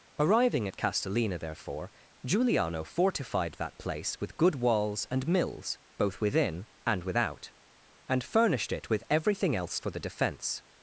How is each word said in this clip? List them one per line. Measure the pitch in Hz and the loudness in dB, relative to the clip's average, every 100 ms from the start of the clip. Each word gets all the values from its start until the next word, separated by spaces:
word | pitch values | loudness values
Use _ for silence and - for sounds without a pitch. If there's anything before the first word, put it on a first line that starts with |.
| _ - | _ 0
Arriving | 156 220 254 156 101 | 4 6 4 2 -2
at | - | 0
Castellina, | 107 - 98 107 110 87 | -2 0 0 0 0 -2
therefore, | 80 78 - 71 90 - - - | -4 -8 -6 -6 -8 -12 -20 -12
Giuliano | 123 196 247 143 85 82 | 0 2 4 2 2 -2
fortified | 80 - 190 - 135 95 87 | -2 2 2 0 -2 0 0
that | - 80 - | -4 -8 -6
place | 92 78 - - | -6 -4 -6 -6
with | 101 - | -8 2
good | 170 | 2
walls | 147 120 110 104 104 - | 4 2 2 0 -4 -2
and | 131 135 | -2 2
mills, | 180 92 57 - - - - | 0 0 -4 -10 -10 -14 0
both | 101 - | 0 2
within | 104 135 117 82 104 - | 0 2 0 -2 -10 -6
and | - 98 | -2 -2
without, | 87 98 101 73 - - - - - - - | 0 0 -2 -6 -16 -20 -20 -20 -20 -20 -2
and | 127 | -2
furnished | - 220 226 131 - | 2 2 4 2 -2
it | 87 - | -6 0
with | 107 - | -2 2
everything | 156 160 202 180 | 0 2 0 0
else | 104 87 - | 0 -2 -4
for | 104 | -4
the | 85 | -4
defence. | 92 - 120 71 - - - - | -6 -2 -2 -2 -8 -8 -12 -20